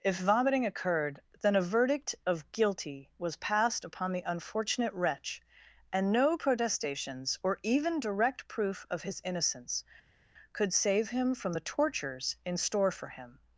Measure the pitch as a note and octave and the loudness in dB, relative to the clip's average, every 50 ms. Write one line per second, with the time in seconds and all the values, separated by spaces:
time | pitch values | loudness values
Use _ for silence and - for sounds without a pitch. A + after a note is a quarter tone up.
0 | - G3 F#3 F#3 F3+ F#3+ G#3 A#3 B3+ C4+ C4+ C4 B3 G#3 - - - F#3 F3 D#3+ | 2 0 0 2 4 4 4 6 6 4 4 4 2 0 -2 -2 0 2 2 2
1 | D3 D3 C#3+ - _ _ - _ - G#3 G3+ G3 F3+ F3 G3+ A#3 B3 B3+ C#4+ C#4+ | 2 0 -4 -8 _ _ -12 _ 2 4 4 4 4 4 4 4 4 4 2 0
2 | - - - - _ F#3 F3 D#3+ - _ - A3 A3 G#3 F#3+ - - D3+ C#3 C#3 | -2 -6 -8 -2 _ 0 0 0 -4 _ 0 2 2 2 2 -2 -8 -8 -10 -12
3 | C3+ _ _ _ F3 E3+ D#3 _ - - G#3 G#3+ A3 A#3+ A3+ - - E3+ - - | -14 _ _ _ -6 -6 -4 _ -4 0 2 2 2 2 0 -2 -6 -10 -6 -4
4 | F#3 F#3 F#3 F3+ - F3 F3 E3+ - - - A3 G#3+ G#3+ - - A#3+ A3 - F3+ | -4 -2 -2 -2 -2 -4 -6 -6 -8 -4 -4 -4 -2 0 0 0 -2 -2 0 0
5 | F3+ E3 C#3+ - - - - - _ _ _ - - - - - - - - F#3+ | 0 0 0 -2 -8 -12 -12 -12 _ _ _ -20 -20 -20 -20 -20 -12 -4 -2 0
6 | F#3+ G3 G#3 A#3+ C4+ D4+ E4+ D#4+ - C#4 B3+ A3 A#3 A3 - - - C#3+ C#3+ - | 2 4 4 4 4 4 2 2 2 0 2 2 0 -2 -2 -2 -2 -4 -4 -4
7 | - C#3+ C3 C3 C3 B2+ - - - F#3 F#3+ - - G#3+ A#3+ D4 D4 E4+ E4+ D#4 | -6 -8 -8 -6 -6 -6 -6 -2 0 -2 -2 0 0 2 2 2 2 0 0 0
8 | A#3+ G#3+ G3+ G3 A3+ C4 C4+ - - - - - G#3 G3 G3 - - _ F3+ D#3+ | -2 -2 0 2 2 2 0 -4 -16 -10 -4 -2 -2 -2 -2 -6 -8 _ -8 -6
9 | - G3+ F#3+ - - F#3 F#3 F3 D#3+ - - B2+ B2 - - - - _ - - | -6 -8 -8 -6 -6 -6 -4 -2 -2 -2 -4 -6 -10 -8 -8 -8 -8 _ -20 -20
10 | _ _ _ _ _ _ _ - - _ _ - G#3 F#3+ - - - G#3 G3 G#3 | _ _ _ _ _ _ _ -20 -20 _ _ -2 0 2 2 2 2 4 2 2
11 | A3+ G#3 A#3 B3+ B3+ B3+ B3+ - - F#3 E3+ E3 - - - - D4 D#4 - - | 0 0 -2 0 0 0 -2 -2 -2 -2 -2 -2 -6 -4 0 0 0 0 0 -4
12 | - C3+ C3 C3 - - - _ _ F3+ F3+ E3+ - - - G#3 G3 F#3+ E3+ - | -6 -6 -8 -6 -6 -8 -8 _ _ -4 -2 -2 -2 0 2 2 2 2 0 -2
13 | - - - - B2+ A#2+ B2 - _ _ _ | -12 -12 -12 -14 -16 -16 -18 -20 _ _ _